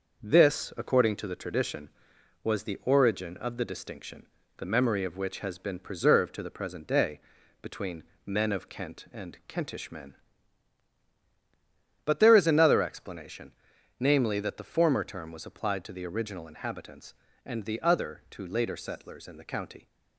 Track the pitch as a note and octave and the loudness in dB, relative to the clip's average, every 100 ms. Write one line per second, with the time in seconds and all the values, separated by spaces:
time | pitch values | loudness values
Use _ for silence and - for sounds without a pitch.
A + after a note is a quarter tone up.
0 | _ _ G#2+ E3 D3 - - - - B2+ | _ _ 4 8 8 4 -8 -8 2 4
1 | A2+ G2+ G2 F2+ F2+ G#2+ B2+ D#2 D2 _ | 4 2 -4 -6 -2 -2 -2 -6 -12 _
2 | _ _ _ _ A2+ G#2+ - G2 - C#3 | _ _ _ _ -2 -2 -2 -4 2 4
3 | B2+ G2 F2 E2+ A#2+ A#2 A2 F#2 - E2+ | 4 2 -8 -6 -8 -4 -4 -4 -8 -12
4 | - E2 - _ _ - F2+ A2+ B2+ G2+ | -12 -16 -20 _ _ -12 -2 0 2 0
5 | F#2 F2 F#2+ - G2+ F2 G2+ F#2 - F2+ | -2 -4 -6 -4 -8 -6 -8 -8 -8 0
6 | C3 A#2+ F2+ - F2 - F#2+ E2+ D#2+ C#3 | 4 4 2 -6 -10 -8 -8 -8 -2 0
7 | F2+ D2 _ _ _ _ - - G2 E2 | 0 -4 _ _ _ _ -14 -6 -6 -6
8 | - _ - G2+ A2 G2 - - E2+ E2 | -14 _ -4 -2 0 -2 -6 -10 -10 -10
9 | - A2+ F2+ - - F3 D3+ F2+ - D#2+ | -16 -12 -12 -14 -8 -6 -6 -8 -10 -12
10 | C#2+ - _ _ _ _ _ _ _ _ | -14 -18 _ _ _ _ _ _ _ _
11 | _ _ _ _ _ _ _ _ _ _ | _ _ _ _ _ _ _ _ _ _
12 | - D3 A3 A3 D#3+ D3+ D#3+ A#2 F2 - | -2 6 8 8 8 6 6 6 2 -6
13 | - E2+ D2+ - C#2+ _ _ _ _ _ | -12 -12 -12 -14 -16 _ _ _ _ _
14 | C3 D3 A#2 G#2 G#2 - G2 - E3 A#2+ | 2 4 4 0 -2 -6 -4 2 4 2
15 | F2+ F#2+ E2 E2 F#2 - G#2+ G2 F2+ F#2 | -2 -8 -10 -10 -12 -6 -2 -2 -6 -8
16 | F2+ G2 G#2+ F#2 E2 D#2 A#2+ F#2 - C#2+ | -4 -4 -4 -6 -10 -8 -8 -8 -12 -18
17 | - _ _ _ - A#2+ G#2 A2 E3+ F3 | -20 _ _ _ -8 -6 -4 -2 0 0
18 | D#2 D#2 _ - F2+ G#2+ G#2+ E2+ - F2 | -2 -10 _ -12 -4 -2 -2 -4 -8 -10
19 | - D2+ - D#2 E2+ A#2 F#2 - _ _ | -12 -14 -14 -16 -8 -8 -8 -14 _ _
20 | _ | _